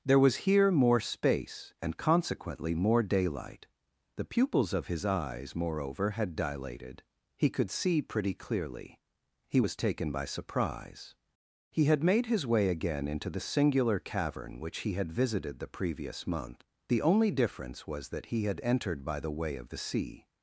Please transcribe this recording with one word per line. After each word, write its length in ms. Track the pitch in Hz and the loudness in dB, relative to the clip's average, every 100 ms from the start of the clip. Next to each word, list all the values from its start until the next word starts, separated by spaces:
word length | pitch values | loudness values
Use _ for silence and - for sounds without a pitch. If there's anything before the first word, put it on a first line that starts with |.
There 160 | - 135 | 6 8
was 280 | 135 - - | 8 4 4
here 240 | 196 196 | 4 6
more 280 | 170 123 120 | 6 6 4
space, 720 | - - 147 82 - - - _ | 2 0 2 2 -2 -14 -18 _
and 180 | 82 - | -6 -2
consequently 760 | - 170 - - - 69 82 | 2 2 2 -6 -6 -4 -2
more 300 | 85 101 117 | 0 4 2
daylight. 640 | 101 98 90 69 52 53 - _ _ _ _ | 4 2 2 -2 -10 -14 -20 _ _ _ _
The 100 | - | -10
pupils 480 | - - 262 151 95 | -4 0 2 2 0
of 140 | 95 80 | -2 -2
his 180 | 85 | -2
eyes, 500 | 101 95 71 60 69 | 0 0 -2 -6 -6
moreover, 560 | 82 85 78 69 67 104 | -4 -2 -2 -6 -2 -2
had 240 | 104 104 | -2 -4
dilated; 680 | 82 76 71 65 62 62 67 _ _ _ _ | -2 -4 -4 -8 -10 -14 -16 _ _ _ _
he 140 | 139 | -2
could 180 | - 104 | 0 -2
see 320 | - 185 165 | -2 0 0
pretty 320 | - 110 98 | 0 -2 -2
clearly. 680 | 92 - 107 76 60 50 - _ _ _ _ _ | -4 -4 -4 -4 -8 -14 -20 _ _ _ _ _
He 140 | 135 | 2
was 160 | 104 | 2
taken 380 | - 110 - 80 | 0 -2 0 -2
by 120 | 69 | -2
surprise. 920 | 69 - - 131 95 58 50 50 - _ _ _ _ _ _ | -4 -8 -6 -2 -2 -4 -12 -16 -20 _ _ _ _ _ _
He 160 | - | 2
had 160 | 147 151 | 4 4
made 260 | 165 214 226 | 4 2 2
his 200 | 220 135 | -2 2
way 220 | 113 98 | 4 4
again 400 | 85 85 73 71 | 2 0 0 -2
into 200 | 76 87 | -2 -2
the 120 | 90 | -6
singular 580 | - - 147 131 120 98 | -2 2 4 4 2 0
cavern 600 | - 101 80 67 58 58 | -2 -2 -2 -4 -10 -8
which 180 | 80 - | -8 -4
he 140 | 113 | -4
had 180 | 92 87 | -2 -2
visited 480 | 87 127 107 76 65 | 0 0 -2 -4 -8
the 80 | 73 | -12
previous 580 | - 90 73 69 - | -4 -4 -4 -8 -8
month. 380 | - 82 58 58 - _ _ | -4 -4 -6 -12 -20 _ _
The 140 | 123 | 2
only 300 | 156 208 220 | 4 4 2
difference 540 | 139 117 - 64 62 | 2 0 -2 -10 -10
was 220 | - 73 67 | -8 -8 -6
that 180 | 80 - | -8 -4
he 180 | 117 | -2
had 160 | 104 90 | -2 -2
entered 400 | 120 123 101 76 | 0 0 0 -4
by 160 | 69 73 | -4 -4
the 140 | 76 | -4
way 240 | 76 80 67 | -4 -4 -4
of 100 | 62 | -8
the 100 | - | -10
sea. 500 | - 117 67 55 _ _ | -4 -4 -4 -10 _ _